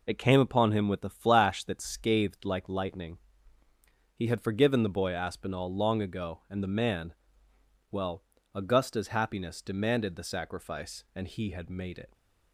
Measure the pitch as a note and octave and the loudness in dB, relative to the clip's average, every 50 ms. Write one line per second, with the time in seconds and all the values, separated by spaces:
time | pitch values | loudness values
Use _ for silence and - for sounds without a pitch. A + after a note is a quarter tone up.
0 | _ - G#2+ - - B2 C3 C#3 C3 - - B2+ A#2 G#2+ G#2+ G#2+ G#2 G2+ G2 - | _ -6 -6 0 4 6 6 6 6 6 4 4 4 6 4 2 2 0 -2 -2
1 | - G2 - - - A#2 A#2 A#2 G#2 F#2+ - - - - F#2+ - - - - - | -4 -12 -12 -2 4 6 6 8 6 4 0 -4 -8 -8 -8 -8 -6 -10 -10 -4
2 | - A#2 A2 A2 G#2 F#2+ - _ - G2 F#2 F#2 - - F#2+ F#2+ F#2+ F#2+ - F#2 | 0 2 4 4 2 0 -4 _ -4 -4 -4 -4 -4 -4 -4 -4 -4 -4 -6 -8
3 | F2 D#2+ E2 - _ _ _ _ _ - - _ _ _ _ _ _ _ _ _ | -10 -10 -12 -16 _ _ _ _ _ -20 -20 _ _ _ _ _ _ _ _ _
4 | _ _ _ _ A#2 A2+ A#2+ G#2+ - A#2 G#2+ G#2 C#3+ C#3+ C3+ B2 A2+ G#2 F2+ G2 | _ _ _ _ 0 0 0 0 0 -4 4 6 6 6 6 4 2 2 2 0
5 | F#2+ F#2 F2+ F2 F2+ F2 - - - G2 F#2+ F2+ F2+ F2+ F#2 G2 G#2 A2 A2+ A2 | 0 0 0 -2 -4 -6 -6 -8 -8 -6 -6 -4 -6 -4 -2 0 2 2 2 2
6 | G#2 F#2 F2 F#2 F2 E2 D#2+ - _ _ G2 G2+ G2 F#2+ G2 G#2+ A#2+ A#2+ G2+ E2+ | -2 -4 -6 -8 -8 -8 -8 -12 _ _ -6 -4 -4 -2 -2 0 0 0 -2 -2
7 | E2 E2+ - _ _ _ _ _ _ _ _ _ _ _ _ _ _ _ - G2 | -6 -10 -14 _ _ _ _ _ _ _ _ _ _ _ _ _ _ _ -4 -4
8 | F#2+ F2+ E2+ E2+ _ _ _ _ _ _ _ G2+ G2 F2+ A#2+ C3 C3+ - - A#2 | -4 -4 -6 -8 _ _ _ _ _ _ _ -8 -2 2 2 2 2 2 -4 -6
9 | F#2+ - - A2 A2 - - G2 F2+ E2+ - - _ - F#2+ G2 G#2 A2 A#2+ A#2+ | -4 -2 -2 -2 -2 -2 -4 -6 -6 -8 -10 -12 _ -6 -4 -2 0 2 2 0
10 | G#2+ G2 E2+ E2+ E2 - - F2+ E2 - - F2 - - E2 D#2 D#2 - - - | 0 -4 -6 -8 -10 -8 -6 -6 -6 -6 -10 -12 -8 -8 -8 -8 -8 -12 -14 -16
11 | _ _ _ F#2+ F#2 F2 - - A2 G2+ F2 F2+ F2 F2 F2+ F2+ F#2 F2+ E2+ - | _ _ _ -10 -10 -8 -6 -6 -6 -6 -6 -8 -10 -10 -8 -8 -8 -8 -10 -12
12 | - - _ _ _ _ _ _ _ _ | -16 -18 _ _ _ _ _ _ _ _